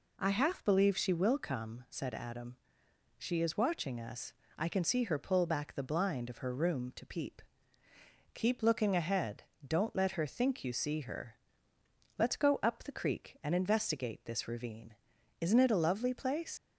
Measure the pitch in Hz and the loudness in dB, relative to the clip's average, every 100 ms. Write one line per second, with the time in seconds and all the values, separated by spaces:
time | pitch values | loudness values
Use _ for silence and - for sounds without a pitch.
0 | _ - 190 196 294 359 - 190 202 190 | _ -2 0 2 0 0 4 6 6 4
1 | - 170 196 277 - 120 110 117 123 - | 0 2 2 0 -2 -4 -4 -8 -10 -6
2 | 135 - 120 117 120 127 _ _ _ _ | -4 -4 -6 -6 -10 -14 _ _ _ _
3 | _ _ - 170 165 - 262 339 - 120 | _ _ -4 0 0 2 0 0 -4 -6
4 | 117 120 - _ _ - 170 196 170 247 | -6 -8 -12 _ _ -6 -2 0 0 0
5 | 233 151 - 185 165 151 147 - 131 156 | 0 -2 2 2 2 0 -2 -6 -2 0
6 | 196 135 120 - 127 123 170 143 123 - | 0 -2 -6 -6 -6 0 0 0 -4 -8
7 | 135 175 139 - - _ _ _ _ - | -8 -6 -6 -10 -20 _ _ _ _ -20
8 | - _ _ - 226 247 220 226 208 185 | -20 _ _ 0 0 4 2 4 2 2
9 | 160 196 117 - - _ 127 160 202 190 | 2 0 0 -4 -16 _ -2 0 2 2
10 | 190 - 151 - 254 262 127 120 151 151 | 0 0 -4 0 0 0 -4 -2 -2 -2
11 | 123 - 117 - _ _ _ _ _ _ | -4 -8 -8 -14 _ _ _ _ _ _
12 | _ - 240 - 285 285 233 - - - | _ -2 0 2 2 4 0 -2 -12 -4
13 | 160 107 - - 147 175 185 214 - 143 | -2 -2 -6 -8 -2 0 2 0 0 -4
14 | 120 110 - 113 - 117 117 110 113 - | -4 -6 -6 -6 -4 -6 -6 -8 -14 -20
15 | _ _ _ _ 170 233 254 196 160 202 | _ _ _ _ 4 4 6 4 2 2
16 | 247 247 262 302 330 - _ | -2 -2 -2 -2 -4 -12 _